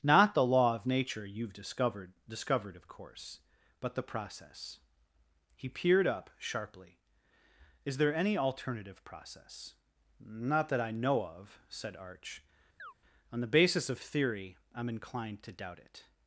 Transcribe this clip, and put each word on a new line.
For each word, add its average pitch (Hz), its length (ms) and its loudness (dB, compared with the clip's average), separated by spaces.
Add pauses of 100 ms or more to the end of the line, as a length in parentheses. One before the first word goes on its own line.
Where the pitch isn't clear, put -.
Not 170 300 8
the 135 120 6
law 123 280 6
of 113 140 -4
nature 127 400 0
you've 104 260 -6
discovered 101 600 -2 (140)
discovered, 110 480 -2
of - 120 -20
course, - 520 -16 (400)
but 123 140 -2
the - 80 -2
process" - 800 -8 (760)
He 131 140 -10
peered 180 380 4
up, 107 320 -2
sharply. 92 580 -8 (880)
"Is 131 120 -2
there 151 140 6
any 185 240 2
alternative 123 680 -2
process?" - 720 -16 (440)
"Not 123 500 0
that 127 120 2
I 113 80 -2
know 117 340 2
of," 87 360 -12 (100)
said 101 260 -10
Arch. 92 480 -14 (880)
"On 117 100 -4
the 117 120 -2
basis 165 380 4
of 120 80 -4
theory, 104 580 -4 (160)
I'm 120 160 -4
inclined 113 540 -8
to 110 80 -12
doubt 90 280 -12
it." - 260 -20 (220)